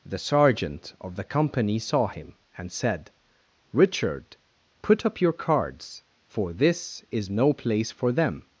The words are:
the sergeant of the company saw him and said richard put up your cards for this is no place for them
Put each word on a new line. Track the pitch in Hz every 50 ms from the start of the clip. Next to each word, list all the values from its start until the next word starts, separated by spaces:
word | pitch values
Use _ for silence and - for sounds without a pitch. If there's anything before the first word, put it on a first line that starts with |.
| _
the | - 98
sergeant | 92 - - 147 147 147 139 113 - 98 78 73 73 - - - _
of | - 92 90
the | 101 95
company | _ - 143 156 143 - 127 110 104 107 110
saw | - - - 139 117
him | 98 - 80 73 - - _ _ _ _
and | - 90 90
said | - - - 120 101 78 - - _ _ _ _ _ _ _ _ _ _ _ _
richard | - 120 185 185 - - - - 71 67 - _ - _ _ _ _ _ _ _ _ _
put | - - - 220 -
up | 214 - -
your | 180 170 160
cards | - - - 156 131 87 69 67 - - - - - _ _ _ _ _
for | _ - 113 101 85 85
this | 90 135 170 175 - - - - - - _
is | - 117 104 92
no | 98 107 131 147 135
place | - - 123 110 107 113 -
for | - - - 123
them | 123 156 165 120 80 69 - _ _ _